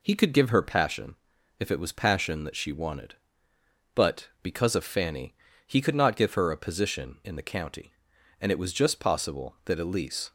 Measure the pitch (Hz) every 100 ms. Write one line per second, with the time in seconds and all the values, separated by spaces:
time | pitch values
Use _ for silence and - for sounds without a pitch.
0 | - 202 190 143 127 110 - 92 78 -
1 | 53 - _ _ _ _ - 80 85 -
2 | 110 95 - 78 76 - - 73 80 73
3 | - - _ _ _ _ _ _ _ -
4 | 92 - - _ 92 - 120 95 - 101
5 | 85 71 64 _ _ _ _ 135 139 147
6 | 139 - 107 - 85 76 - 82 101 -
7 | 65 67 - 78 - 98 76 - - _
8 | _ _ _ _ 101 92 90 - 139 -
9 | - 80 - 69 64 _ - 85 85 95
10 | 78 - -